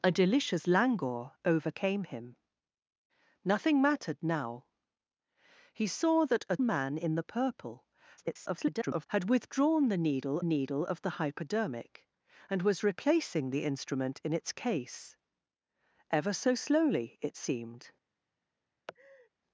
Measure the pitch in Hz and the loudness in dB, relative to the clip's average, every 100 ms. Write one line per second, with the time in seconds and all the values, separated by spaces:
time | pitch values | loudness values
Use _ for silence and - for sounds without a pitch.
0 | 185 185 185 269 - 170 - 180 254 226 | 2 4 4 4 0 -2 2 2 4 0
1 | 131 120 123 _ - 160 156 - 190 202 | -2 -4 -8 _ 2 2 0 -2 -2 -2
2 | 180 123 120 117 _ _ _ _ _ _ | -6 -10 -12 -18 _ _ _ _ _ _
3 | _ _ _ _ 185 202 320 285 277 294 | _ _ _ _ 0 2 4 4 4 2
4 | - 147 160 160 120 123 _ _ _ _ | -2 -4 0 0 -2 -8 _ _ _ _
5 | _ _ _ _ _ - - - 214 - | _ _ _ _ _ -20 -20 -4 -4 2
6 | 330 320 311 226 - 180 247 160 135 151 | 4 4 4 0 0 0 2 2 0 0
7 | 165 160 - 233 262 - 120 120 _ _ | 0 0 -2 -2 -2 -4 -14 -14 _ _
8 | - - - - - 175 294 185 226 156 | -20 -8 -8 -6 -6 -2 -2 -2 -2 -4
9 | - 202 185 247 - - 294 320 262 190 | -2 -2 2 0 0 0 2 4 2 2
10 | 160 135 139 151 170 151 135 139 175 170 | 2 0 -2 -2 0 0 0 -2 -2 -4
11 | 180 - 151 - 151 214 202 117 - - | -4 -2 -4 -4 -4 -2 -2 -6 -12 -20
12 | _ _ _ - - 196 190 190 208 185 | _ _ _ -20 -6 0 0 2 0 0
13 | 269 330 - 165 131 139 156 139 - 135 | 2 2 2 -4 -2 -2 -2 -4 -4 -2
14 | 131 139 156 160 - - 247 170 127 - | -2 -4 -4 -4 -4 -6 -4 -4 -6 -14
15 | - _ _ _ _ _ _ _ _ _ | -18 _ _ _ _ _ _ _ _ _
16 | _ 151 165 196 254 247 - 302 320 156 | _ -2 0 -2 0 -2 2 2 4 2
17 | 117 _ 143 - - 123 117 120 - _ | -2 _ -8 -6 -6 -6 -8 -14 -20 _
18 | _ _ _ _ _ _ _ _ - 480 | _ _ _ _ _ _ _ _ -18 -18
19 | 554 539 453 _ _ | -20 -20 _ _ _